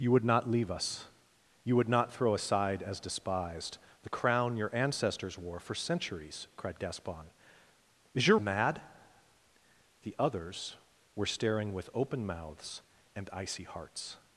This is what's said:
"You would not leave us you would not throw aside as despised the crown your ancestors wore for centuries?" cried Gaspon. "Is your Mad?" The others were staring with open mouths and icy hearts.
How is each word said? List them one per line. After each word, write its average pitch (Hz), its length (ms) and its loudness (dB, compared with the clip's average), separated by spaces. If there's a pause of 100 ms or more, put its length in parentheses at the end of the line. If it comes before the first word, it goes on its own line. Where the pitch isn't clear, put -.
"You 120 100 4
would 120 140 8
not 120 240 4
leave 113 220 2
us - 340 -6 (580)
you 120 120 4
would 120 140 6
not 120 220 4
throw 117 220 4
aside 98 480 2
as 95 180 -4
despised 90 760 -4 (240)
the - 80 -14
crown 120 480 2
your 107 180 -2
ancestors 117 640 0
wore 87 220 -8
for - 160 -8
centuries?" 87 720 -6 (100)
cried 92 220 -8
Gaspon. 85 480 -8 (880)
"Is 127 120 2
your 214 120 8
Mad?" 107 440 2 (1200)
The 110 160 -8
others 95 580 -2 (380)
were 104 100 0
staring 107 480 0
with 92 220 -6
open 127 320 -2
mouths 82 560 -10 (320)
and 98 180 -10
icy 95 300 -8
hearts. - 560 -12 (180)